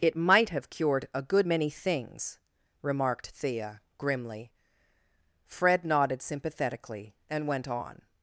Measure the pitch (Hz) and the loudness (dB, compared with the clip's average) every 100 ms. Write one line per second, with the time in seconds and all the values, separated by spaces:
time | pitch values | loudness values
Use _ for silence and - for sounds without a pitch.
0 | 165 156 170 202 226 160 - - 156 135 | 2 2 6 6 6 -2 -6 -2 2 2
1 | - 135 135 196 180 165 151 - 190 156 | 0 -6 2 2 4 2 0 -2 -2 -2
2 | 117 - - - _ _ _ _ 143 139 | -4 -12 -12 -12 _ _ _ _ -4 0
3 | 131 120 - - 139 117 107 107 _ _ | 0 -2 -8 -6 -4 -2 -6 -10 _ _
4 | 143 131 117 110 120 _ _ _ _ _ | -2 -2 -4 -10 -14 _ _ _ _ _
5 | _ _ _ _ _ - 180 180 170 151 | _ _ _ _ _ 0 4 4 4 2
6 | 139 131 - 143 156 - 131 123 - 107 | 2 0 -6 -6 -6 -4 -4 -4 -10 -10
7 | 107 _ _ 156 147 139 131 120 120 - | -12 _ _ -4 -2 -4 -4 -8 -8 -16
8 | _ _ | _ _